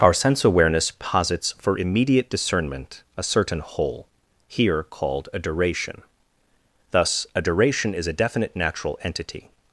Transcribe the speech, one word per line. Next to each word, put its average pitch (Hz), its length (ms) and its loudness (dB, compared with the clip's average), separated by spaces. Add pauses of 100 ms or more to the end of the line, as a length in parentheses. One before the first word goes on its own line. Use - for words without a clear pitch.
Our 90 140 6
sense 135 280 0
awareness 82 540 4
posits - 640 -2
for 98 180 0
immediate 120 560 0
discernment 73 720 -4 (140)
a 107 60 -6
certain 95 360 0
whole, 69 480 -4 (400)
here 82 380 0
called - 480 -6
a 95 80 -6
'duration'; 85 640 -2 (920)
thus - 420 2
a 90 80 0
duration 101 520 2
is 85 120 -4
a 80 60 -2
definite 110 420 -2
natural 78 480 -4
entity. - 480 -8 (220)